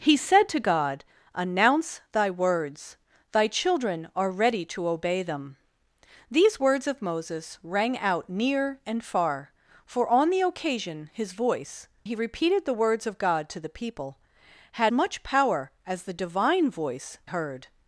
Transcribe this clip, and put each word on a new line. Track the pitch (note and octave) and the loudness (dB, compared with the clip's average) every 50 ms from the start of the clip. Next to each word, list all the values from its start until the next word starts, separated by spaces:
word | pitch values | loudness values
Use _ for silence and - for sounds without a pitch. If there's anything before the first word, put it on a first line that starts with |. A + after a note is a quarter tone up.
He | - D4 D4+ | 6 4 4
said | C4 - - F4+ G4 G#4 G#4 | 4 4 6 6 6 6 4
to | - D4 | 0 -2
God: | A3 G3+ E3+ D#3+ D3 C#3 C#3 D3+ - _ _ _ _ _ _ | 0 2 2 2 2 0 -2 -6 -12 _ _ _ _ _ _
"Announce | F3 F3+ F#3 F3+ F#3+ G#3 A#3+ C#4 D#4+ D#4+ - - - _ _ | -6 -4 -2 2 4 6 6 6 4 0 -4 -12 -14 _ _
Thy | - A3 G#3 G3 | -2 0 0 0
words, | F3+ F3+ F3+ F#3 F3+ E3+ D#3 C#3+ C#3+ - - - - _ _ _ _ _ _ _ - | 0 0 0 2 2 0 -2 -4 -8 -14 -18 -20 -20 _ _ _ _ _ _ _ 0
Thy | A3 G#3+ | 2 2
children | G#3+ - - - F#4 F4+ D4 B3 G#3 F3 D#3+ D#3+ - _ | 2 0 -2 0 0 0 0 0 -2 -4 -4 -8 -6 _
are | F3+ F#3+ F#3+ | -2 -2 -2
ready | F#3 F#3 A3 B3 A#3 G3 E3 | 0 2 0 0 2 -2 -6
to | - - G3+ F3 | -6 -6 -4 -2
obey | E3+ E3+ E3 E3 F3 F3+ F#3 | -2 -2 -2 -2 -2 -2 -2
them." | F#3 E3+ D#3 C#3+ C#3 C#3 C3+ _ _ _ _ _ _ _ _ _ _ _ - - - _ | -2 -4 -6 -6 -8 -12 -16 _ _ _ _ _ _ _ _ _ _ _ -20 -20 -16 _
These | A3+ D#4 F#4+ A4 G#4 - | 4 6 6 6 4 4
words | C4+ C4+ C4+ C#4 C4 | 2 2 2 2 0
of | D4 C4+ - G#3 | -4 -4 -2 -4
Moses | F3+ E3 E3 D#3+ - E3 D#3+ D#3+ - - - | -4 -2 -4 -4 -6 -8 -8 -8 -12 -18 -16
rang | - E3 F3+ - A3 A#3+ B3+ - | -12 -2 0 0 0 0 -2 0
out | G#3+ G3 F3+ E3 - | 0 0 0 0 -2
near | - F3+ G3 A#3 C4+ C#4 C4+ C#4 C#4 C4+ C4+ _ | -4 -4 -2 0 0 0 0 -2 -2 -6 -8 _
and | G#3 A3 A3+ - | -6 -6 -6 -6
far, | - - F#3+ E3+ D#3 C#3+ C3+ C#3 - _ _ _ _ - - _ | -2 -2 0 0 0 -2 -4 -8 -14 _ _ _ _ -20 -20 _
for | - - B3 A#3+ | -6 -2 -2 2
on | - A#3 C4 D4 E4 | 4 4 4 4 4
the | F#4+ F#4+ | 2 2
occasion, | F#4 F4+ F4+ - - D#4+ C4 A3 F#3 F3+ D#3 D#3 D3+ D3 _ | 0 0 -2 -2 -4 -2 -2 -2 -4 -8 -10 -10 -12 -12 _
his | - A3 F#3 F3+ | -8 -8 -6 -4
voice, | F#3+ A#3+ A#3+ F3+ A#2 - - - - - _ _ _ | -2 0 0 0 -2 -4 -12 -14 -16 -18 _ _ _
he | _ G#3 A#3 | _ -8 -4
repeated | G#3+ A3+ A3+ - - D#4+ F4 F#4+ G4+ E4 | -4 -4 -6 -2 0 2 2 2 2 2
the | C#4+ B3 | 0 0
words | G#3 A3+ A3 A3+ G#3+ - | 2 2 2 2 0 -2
of | A3+ F#3+ _ | -8 -4 _
God | - F#3 E3 D#3 D3+ - | 0 0 2 0 -2 -6
to | - F3 | -10 -10
the | D#3 D#3 | -10 -10
people, | _ - A#3+ A#3 - - C#3 C3+ C#3 _ _ _ _ _ _ - - - - _ | _ -8 -8 -8 -8 -8 -10 -10 -12 _ _ _ _ _ _ -20 -20 -20 -20 _
had | - - A#3 A3 | -2 2 2 4
much | A#3+ B3+ F4 G4+ - - _ | 4 4 2 0 -2 -10 _
power | - C#4 C4+ C#4 B3 F#3 D3 C3 - _ _ _ | 0 2 2 4 4 2 0 -2 -6 _ _ _
as | F#3+ F#3 F3+ - | -6 -6 -6 -6
the | G3 F3+ | -10 -6
Divine | E3+ F#3+ F3 E3+ F#3+ G#3 C#4 F4 F#4+ E4 B3+ | -6 -6 -4 0 0 2 2 4 4 2 0
voice | - E3 D#3 C#3 A#2+ C#3 - - - - _ | 0 -2 -4 -4 -4 -6 -10 -16 -18 -18 _
heard. | - F#3 F3 D#3+ C#3+ C3+ B2+ - - _ _ _ | -6 -4 -4 -4 -4 -8 -12 -14 -20 _ _ _